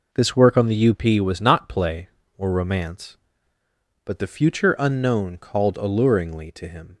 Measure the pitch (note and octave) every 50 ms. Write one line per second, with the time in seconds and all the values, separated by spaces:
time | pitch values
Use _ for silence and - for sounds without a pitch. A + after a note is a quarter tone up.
0 | _ _ _ - A#2+ - - B2+ B2+ B2 - B2+ A#2 A2+ A2 G#2 A2+ A#2 G#2+ -
1 | - A#2 A2 G#2 G2 F#2+ F#2 F2 G#2 B2 D#3 - - - - G2+ F2+ E2 D#2+ E2
2 | F#2 _ _ _ _ _ _ - G2 F#2+ F2+ F2+ F2+ F2+ F#2+ F#2 E2+ E2 F2 -
3 | - - - _ _ _ _ _ _ _ _ _ _ _ _ _ _ _ _ _
4 | _ - G2+ - G2+ - - - D3+ D#3+ - - - F#3+ - - C#3 C#3 C3+ C3
5 | B2+ B2+ A#2+ G#2+ G2 F#2 F2 F2 - - - G#2 G#2 G#2 F#2 - G#2 G2+ G2+ A2
6 | B2+ C3+ A#2 F#2+ E2+ E2 D#2+ D#2+ D#2 D#2+ _ - - F#2 E2 E2+ - D#2 F#2 _